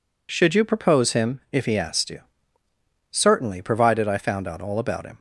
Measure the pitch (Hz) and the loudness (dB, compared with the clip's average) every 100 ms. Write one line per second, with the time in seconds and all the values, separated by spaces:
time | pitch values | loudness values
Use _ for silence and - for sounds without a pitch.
0 | _ _ - - 175 190 220 220 - 147 | _ _ -10 2 2 4 0 0 4 4
1 | 120 120 113 131 _ 139 120 107 82 - | 4 0 -2 -4 _ -4 0 -2 -2 -6
2 | - 78 _ _ _ _ _ _ _ _ | -6 -10 _ _ _ _ _ _ _ _
3 | _ - 208 214 117 92 - 110 117 110 | _ 0 2 2 -2 -6 -4 4 4 4
4 | 104 101 - 98 92 82 98 104 117 90 | 0 -2 -2 -4 -6 -8 -6 -4 -4 -6
5 | 101 110 | -10 -16